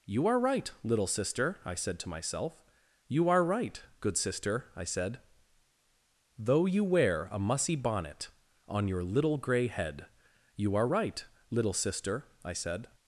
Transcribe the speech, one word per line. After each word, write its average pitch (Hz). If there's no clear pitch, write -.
"You 110
are 240
right, 254
little 110
sister," 123
I 90
said 87
to -
myself, 82
"You 165
are 180
right, 185
good 101
sister," 104
I 92
said. 95
"Though 135
you 196
wear 131
a 104
mussy 127
bonnet 107
On 104
your 92
little 143
gray 123
head, 76
You 101
are 110
right, 160
little 110
sister," 101
I 87
said. 90